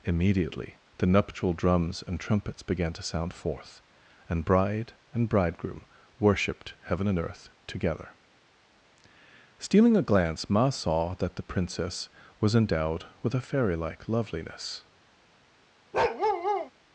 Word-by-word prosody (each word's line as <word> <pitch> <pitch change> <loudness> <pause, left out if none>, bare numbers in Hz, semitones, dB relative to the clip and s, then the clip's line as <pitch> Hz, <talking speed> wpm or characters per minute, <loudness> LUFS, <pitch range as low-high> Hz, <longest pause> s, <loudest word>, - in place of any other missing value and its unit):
Immediately 90 0 0 0.2
the - - +1
nuptial 95 +1 +3
drums 90 +1 +1
and 90 -3 -5
trumpets 105 -3 -2
began 90 -4 -2
to - - -12
sound - - -4
forth, - - -8 0.5
and 85 -2 -2
bride 100 +4 +2 0.2
and 115 -1 0
bridegroom 90 -5 0 0.3
worshipped 105 -3 +2
Heaven 100 - -2
and 95 -4 +1
Earth 80 - -7 0.2
together. - - -4 1.4
Stealing 225 +3 +7
a 200 - +6
glance 90 - +2
Ma 105 +7 +5
saw 85 -8 -1
that 95 -2 -4
the - - -8
princess 95 -2 -4 0.3
was 105 +1 +3
endowed 85 -6 +2 0.2
with 120 - -1
a 130 - 0
fairy 120 - 0
like 80 0 -7
loveliness. 115 0 -4
95 Hz, 120 wpm, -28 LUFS, 85-110 Hz, 1.4 s, Stealing